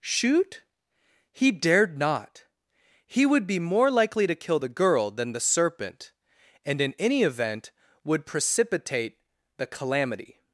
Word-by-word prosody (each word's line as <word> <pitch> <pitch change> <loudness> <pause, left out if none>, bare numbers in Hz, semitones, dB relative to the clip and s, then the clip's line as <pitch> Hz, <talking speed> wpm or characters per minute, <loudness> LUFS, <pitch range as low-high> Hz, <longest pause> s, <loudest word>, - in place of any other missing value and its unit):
Shoot? 370 - +1 0.7
He 265 +1 +3
dared 175 - +3
not. 145 +1 -3 0.6
He 265 +3 +2
would 280 -8 +2
be 195 -3 -1
more 205 +11 +2
likely 220 -4 +2
to 170 - -1
kill 160 0 -2
the 130 -3 -6
girl 125 - +1
than 120 +3 -6
the 120 - -8
serpent, 170 +7 0 0.5
and 140 0 -3
in 135 -1 0
any 235 +5 +1
event 115 - -2 0.3
would 155 0 -2
precipitate 165 - -1 0.4
the - - -4
calamity. 135 -1 -4
170 Hz, 135 wpm, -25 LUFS, 140-225 Hz, 0.7 s, He